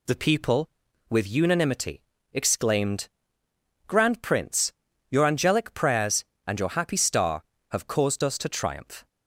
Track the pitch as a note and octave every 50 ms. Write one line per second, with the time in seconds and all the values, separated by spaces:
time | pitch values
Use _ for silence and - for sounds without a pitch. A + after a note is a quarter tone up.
0 | _ - B2 - - D#3 D#3 D3 - - A#2 C3+ D#3+ _ _ _ _ _ _ _
1 | _ _ A2+ A2+ G#2 G2 G#2+ C#3+ E3 F3 F3+ E3+ D#3+ C#3 B2 - - F2+ C#2+ -
2 | _ _ _ _ _ _ - C3 - - - - - A2+ G#2+ G#2 G#2 G2+ G2+ G2
3 | - - _ _ _ _ _ _ _ _ _ _ _ _ _ _ _ - F#3 G#3+
4 | A3 A#3 A#3 - - - D#3+ A2+ D2+ - - - - - _ _ _ _ _ _
5 | _ _ B2+ C3+ D3+ D3 D3+ C#3+ - F3+ G3 A#3 - - _ - - D3 B2 A2+
6 | G#2 G#2 - - - _ _ _ _ - G#2 G2 G2 F2+ - E3+ E3+ - G2+ F#2
7 | - - - A#2+ F#2 E2 D#2 D#2 _ _ _ _ _ _ - G2 - - - D3+
8 | C#3 C#3 C3+ - D3 C#3 - - - D#3 - - - E2+ C#2+ D2 - _ - -
9 | - _ _ _ _